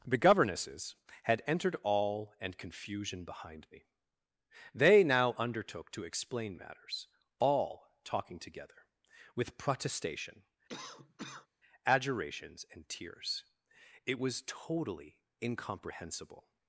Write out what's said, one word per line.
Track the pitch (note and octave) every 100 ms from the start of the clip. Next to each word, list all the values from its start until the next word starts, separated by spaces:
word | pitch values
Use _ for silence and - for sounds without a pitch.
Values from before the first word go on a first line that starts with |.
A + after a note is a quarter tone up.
The | - A#2+
governesses | F3 G3+ A#2 E2 - C#2+ - - - -
had | - A2+
entered | - E3+ F#3+ -
all | G#2 G#2 G#2 G#2 G#2+ _
and | F#2+ F2+
confusion | F2 - - G2+ G2+ F2+
behind | E2 - E2 D#2+ -
me. | - _ _ _ _ _ _ _ - -
They | - D3+ G#3
now | E3 B2+ B2 A2+
undertook | A#2 A2+ - - -
to | -
explain | E2+ - - B2 A2 E2
matters, | - - - - - _ _ _
all | C3 C#3+ F#2+ - _ _
talking | - G2+ - F2
together, | - D2+ C#2+ - _ _ _ - -
with | - A#2+ -
protestation, | - C3 C3 - E2 D2 - - _ _ _ - - - - _ - - _ _ _ _
adjurations, | B2+ C3 C3 A#2+ D2+ - D#2 D2 -
and | F2 D#2
tears | - E2+ - - - - _ _ _ - - -
it | B2+
was | C3 A#2 -
totally | - - E3 C3+ D#2+ D2+ _ _ _
incomprehensible.... | A#2+ A#2 - G2 E2+ - E2 - D#2+ - _ _